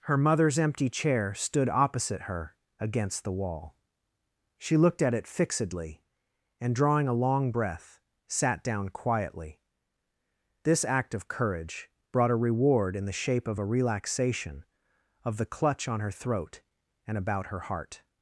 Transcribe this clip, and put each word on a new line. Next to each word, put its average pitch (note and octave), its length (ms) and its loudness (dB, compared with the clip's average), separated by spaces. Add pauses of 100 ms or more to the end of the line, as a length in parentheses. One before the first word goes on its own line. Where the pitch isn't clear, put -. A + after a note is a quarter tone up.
Her C#3+ 120 2
mother's D3+ 400 4
empty D3+ 320 2
chair A2 460 0
stood C3+ 340 0
opposite A#2+ 520 2
her, E2+ 360 -6 (220)
against G#2+ 440 -2
the G#2 80 -4
wall. F2 440 -6 (840)
She - 180 -2
looked E3 280 4
at B2 100 2
it A2+ 140 -4
fixedly; F2 760 -4 (580)
and A#2+ 160 0
drawing C#3+ 320 4
a B2 60 2
long C3 380 2
breath A2 500 -4 (260)
sat A#2+ 380 -2
down G2+ 260 -2
quietly. F2+ 680 -4 (1040)
This D#3 220 4
act B2+ 280 0
of G2+ 140 -6
courage F2 640 -4 (220)
brought A#2+ 180 4
a A#2 60 2
reward A#2 580 2
in G2 120 -4
the F#2+ 120 -6
shape B2 300 0
of G#2+ 100 -4
a G2+ 80 -2
relaxation A2+ 1000 -2 (580)
of A2 140 -4
the A2 100 -2
clutch - 400 -2
on A2 120 -4
her G#2 120 -4
throat G#2 500 -6 (460)
and G#2+ 100 -4
about G2 300 -4
her F#2 140 -8
heart. - 420 -8 (180)